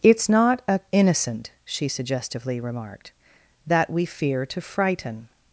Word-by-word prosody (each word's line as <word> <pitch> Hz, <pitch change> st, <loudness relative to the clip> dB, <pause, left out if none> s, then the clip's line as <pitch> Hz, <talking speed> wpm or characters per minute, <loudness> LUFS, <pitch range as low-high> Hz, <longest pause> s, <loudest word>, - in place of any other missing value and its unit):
It's 225 Hz, 0 st, +7 dB
not 235 Hz, +4 st, +5 dB
a 195 Hz, -1 st, +2 dB
innocent," 155 Hz, -, +2 dB
she 145 Hz, -, -4 dB
suggestively 130 Hz, -2 st, -4 dB
remarked, 120 Hz, -4 st, -10 dB, 0.5 s
"that 165 Hz, -1 st, +3 dB
we 170 Hz, +2 st, 0 dB
fear 135 Hz, -6 st, -3 dB
to 180 Hz, -, -7 dB
frighten." 155 Hz, -, -3 dB
145 Hz, 130 wpm, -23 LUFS, 120-195 Hz, 0.5 s, It's